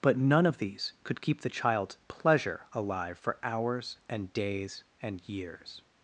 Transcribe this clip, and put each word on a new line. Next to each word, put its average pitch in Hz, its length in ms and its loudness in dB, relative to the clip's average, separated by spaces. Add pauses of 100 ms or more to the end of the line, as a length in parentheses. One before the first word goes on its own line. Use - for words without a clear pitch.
But 131 160 4
none 147 300 6
of 156 140 4
these 101 340 -6 (100)
could - 160 -6
keep - 220 -2
the 127 80 -4
child's 110 480 0 (100)
"pleasure" - 640 2
alive 92 460 -4
for - 260 -2
hours 120 540 -4 (100)
and 101 240 -6
days 98 540 -4 (160)
and 101 260 -6
years. 92 540 -10 (220)